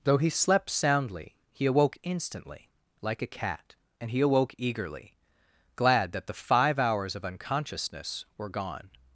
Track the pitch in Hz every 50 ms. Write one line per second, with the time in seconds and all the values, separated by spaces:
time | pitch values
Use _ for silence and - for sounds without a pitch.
0 | _ 139 139 135 156 165 - - - - 190 196 - - - - - 143 143 143
1 | 139 107 95 80 78 - _ _ _ _ _ - 135 135 131 143 147 135 - -
2 | - 175 180 170 - - - 95 - - 73 - - _ _ _ _ _ _ _
3 | - 107 113 - 123 - - - 117 98 85 - _ _ - _ _ _ _ _
4 | 120 113 117 127 143 143 135 131 135 131 - - 123 123 117 113 98 80 73 67
5 | - - _ _ _ _ _ _ _ _ _ _ _ _ _ - 123 127 127 117
6 | 98 87 87 95 - - 101 - - - 123 120 131 151 147 135 127 117 113 101
7 | 98 95 - 101 95 92 90 - - - 135 147 147 - - 80 - - - 73
8 | 76 - - - - _ _ - 104 101 92 104 95 92 71 - - - - -
9 | _ _ _